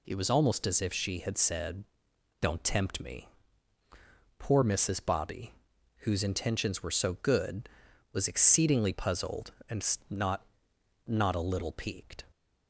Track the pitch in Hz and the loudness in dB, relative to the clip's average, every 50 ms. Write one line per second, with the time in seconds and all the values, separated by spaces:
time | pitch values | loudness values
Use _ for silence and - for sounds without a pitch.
0 | _ - 95 98 92 - 120 143 156 123 101 - - 101 92 - 95 87 - - | _ -6 -2 -2 2 4 4 6 6 4 2 2 -2 -2 0 0 -2 -2 -2 -2
1 | - 101 92 87 - 101 98 - - - 87 87 85 82 85 98 101 _ _ _ | -4 -4 -4 -4 -4 -4 -2 0 0 0 0 -2 -4 -4 -6 -8 -10 _ _ _
2 | _ _ _ _ _ _ _ _ - 85 80 82 - - - 104 95 95 - - | _ _ _ _ _ _ _ _ -2 -2 -2 -2 -2 0 2 2 2 0 -2 -8
3 | - 62 64 - - - _ _ _ _ _ _ _ _ _ _ _ _ - - | -10 -10 -10 -12 -14 -18 _ _ _ _ _ _ _ _ _ _ _ _ -20 -20
4 | - - - - _ _ _ _ - - 139 139 120 107 98 95 - - 95 - | -20 -20 -20 -20 _ _ _ _ 0 2 4 4 4 4 2 2 0 -2 -2 -4
5 | - - 90 78 82 - - - 117 - - - _ _ _ _ _ _ _ _ | 0 0 0 0 -2 -6 -8 -12 -12 -14 -16 -20 _ _ _ _ _ _ _ _
6 | - 113 104 95 104 98 95 - - 117 113 - - 107 92 - - 92 - - | -2 -2 0 0 0 -2 -2 -2 -2 -2 -2 0 -2 -2 -4 -4 -6 -4 -2 0
7 | - 95 95 - - 143 131 95 - - 90 101 - - - - - - - _ | 0 -2 -2 0 2 2 2 2 2 -2 -6 -8 -10 -12 -20 -20 -20 -20 -20 _
8 | _ _ - 104 98 - - - - - - - 160 156 143 123 104 95 90 - | _ _ -4 -4 -4 -2 0 4 4 6 6 6 6 4 4 4 4 2 0 0
9 | - 98 90 - - 82 - - - - - _ - - 113 101 - - - - | 0 0 0 0 -2 -4 -6 -6 -8 -12 -18 _ -10 -8 -6 -4 -2 -2 -4 -4
10 | - - 104 98 104 95 95 - - _ _ _ _ _ _ _ _ _ _ _ | -6 -8 -4 -2 0 0 0 -2 -6 _ _ _ _ _ _ _ _ _ _ _
11 | _ - 113 110 104 95 90 85 82 92 92 87 78 80 - - - 107 92 92 | _ -2 2 2 2 2 2 0 0 0 0 0 -2 -4 -6 -6 -8 -8 -8 -8
12 | - - - - - - _ _ _ _ _ _ _ | -14 -16 -18 -18 -18 -20 _ _ _ _ _ _ _